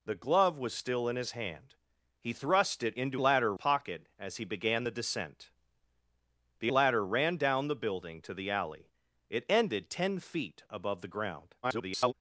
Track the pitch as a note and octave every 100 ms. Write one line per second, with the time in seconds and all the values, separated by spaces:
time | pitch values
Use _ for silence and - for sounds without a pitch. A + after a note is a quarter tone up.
0 | - G2 B2 F3+ F#3+ D3 A#2+ - - B2
1 | A#2+ B2 B2 A#2+ G2+ D2+ - _ _ _
2 | _ _ A#2 A#2 C#3 F#3 G3 - A#2 A2+
3 | C3+ C3 C3 C#3 A2+ F#2+ C#3+ C#3+ - E2
4 | _ _ G2 - G2+ G2+ A2 A2+ A#2+ A2+
5 | A2+ A#2 D#2+ - - _ _ _ _ _
6 | _ _ _ _ _ _ A2+ C3 C3+ A#2
7 | F#2+ A#2 D#3 F3 C#3 C3+ C#3+ C3+ A2 F#2+
8 | F2 D#2+ - F#2 F#2+ G2+ E2 D2+ - _
9 | _ _ _ A2+ - G#3+ G#3+ G#2 E2+ -
10 | F#3+ F#3+ - E3+ G2 - - G#2 G2+ F#2+
11 | F#2+ G2+ G#2 D2+ - _ B2+ A2+ F#2+ F#2+
12 | B2 -